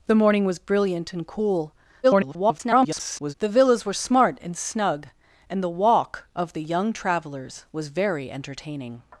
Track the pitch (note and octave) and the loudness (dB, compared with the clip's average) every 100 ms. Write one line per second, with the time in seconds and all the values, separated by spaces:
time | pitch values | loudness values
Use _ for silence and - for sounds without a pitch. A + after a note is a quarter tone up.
0 | - A3 G#3+ G#3 G3 F3 - G3+ G3+ F3 | 2 4 4 4 0 -4 -2 0 0 -2
1 | E3 F3+ D#3+ - G#3+ F3+ D#3 _ _ _ | -6 -8 -8 -4 -2 0 -4 _ _ _
2 | C4 C4+ B3 F3 G#3 - A#3+ A#3+ B3+ D3+ | 4 4 2 0 0 0 2 4 4 -2
3 | - - D3 C#3+ G#3 A3 C4 A#3 G3+ F#3+ | -6 -6 -8 -4 2 4 6 4 0 -6
4 | - B3+ A3+ C#3 F3+ E3+ - A3 G3 D3+ | 0 4 4 0 -10 -8 -6 -2 -2 -2
5 | D3+ _ _ _ _ G3 F3+ E3+ G#3+ G#3 | -8 _ _ _ _ -4 -4 2 4 4
6 | C3+ - - - E3+ D#3+ D#3 E3+ G#3+ A3 | 2 -10 -10 -6 -6 -6 -4 -2 -2 -2
7 | G3 E3+ D#3 C#3 B2+ - _ D#3+ D3+ D3 | -2 -2 -4 -12 -12 -16 _ -10 -6 -2
8 | G3+ D#3 C3 C3+ C#3 C3+ D3+ D3 A#2+ A#2 | -2 -2 -6 -10 -12 -14 -12 -10 -12 -14
9 | _ - | _ -20